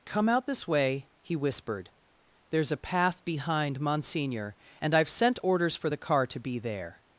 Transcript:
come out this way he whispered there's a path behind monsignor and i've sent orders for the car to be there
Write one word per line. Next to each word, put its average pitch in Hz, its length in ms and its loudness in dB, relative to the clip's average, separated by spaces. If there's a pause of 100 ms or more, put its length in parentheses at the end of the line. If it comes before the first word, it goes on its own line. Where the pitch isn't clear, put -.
come 214 220 2
out 240 200 2
this 269 220 -6
way 139 420 2 (120)
he - 140 -4
whispered 123 560 -4 (600)
there's 160 200 0
a 147 60 0
path 180 480 0
behind 151 560 -2
monsignor 143 760 -2 (260)
and 151 140 0
i've 160 140 6
sent 247 340 2
orders 175 320 2
for 156 160 -2
the 143 80 0
car 139 300 2
to - 120 -10
be 123 200 -6
there 101 440 -6 (160)